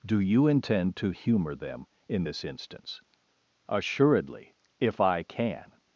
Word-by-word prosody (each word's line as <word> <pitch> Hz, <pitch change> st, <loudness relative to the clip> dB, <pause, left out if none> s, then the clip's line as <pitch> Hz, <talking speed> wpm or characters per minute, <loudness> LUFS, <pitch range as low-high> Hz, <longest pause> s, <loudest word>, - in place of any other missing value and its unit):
"Do 110 Hz, 0 st, 0 dB
you 110 Hz, +9 st, +4 dB
intend 110 Hz, -11 st, +2 dB
to 100 Hz, -, -2 dB
humor 90 Hz, -5 st, 0 dB
them 70 Hz, -, -11 dB, 0.2 s
in 90 Hz, -, -1 dB
this 75 Hz, -3 st, -6 dB
instance?" -, -, -11 dB, 0.7 s
"Assuredly! 140 Hz, -, +1 dB, 0.2 s
If -, -, 0 dB
I 90 Hz, -3 st, +3 dB
can." -, -, -5 dB
100 Hz, 130 wpm, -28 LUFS, 90-115 Hz, 0.7 s, you